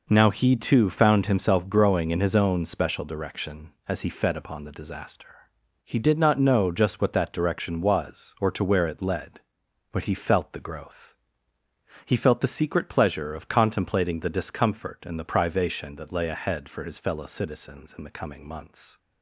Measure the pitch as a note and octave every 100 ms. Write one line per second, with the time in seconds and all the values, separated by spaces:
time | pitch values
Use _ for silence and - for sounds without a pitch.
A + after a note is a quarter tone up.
0 | _ G#2+ A2 - B2+ B2+ - C3+ G2+ -
1 | G#2+ G#2+ F#2+ G2 - F#2+ F#2 G#2 G#2 F2+
2 | D#2+ E2+ G2 G#2 G2+ F2+ E2 - E2 -
3 | D2+ D#2 D2+ - - D2+ D#2 _ - F#2
4 | - - F#2+ D#2+ - D#2 D2 D2 D2+ D2
5 | - - - - _ _ _ _ _ A#2
6 | D3 D#3 D#3+ C#3 C3+ B2 F#2 F2 G#2+ -
7 | G2+ G2 E2+ - E2+ E2 - E2 F#2+ F#2+
8 | C#2+ - - _ F#2+ - F#2+ G2 E2 D2+
9 | F#2+ E2+ C#2+ - _ _ _ _ _ F#2+
10 | G#2 F#2+ - G2 - - - D#2 - -
11 | - _ _ _ _ _ _ _ _ -
12 | - B2+ C3+ A#2+ B2+ - D#3 F3 - -
13 | G#2 D#2+ D2+ D#2 - - A2 G#2+ F2+ G2
14 | F2+ E2 F2 F#2 - - A2+ - - -
15 | - E2 D#2+ G2 E2+ F2 F2 - D2 D2
16 | D#2 F2 E2 D#2+ - D#2+ C#2 - E2 -
17 | F#2+ D2+ D2 - F2 D2 - D2 D2+ -
18 | D2 - D#2 C#2 C#2+ D#2 D2 - - -
19 | _ _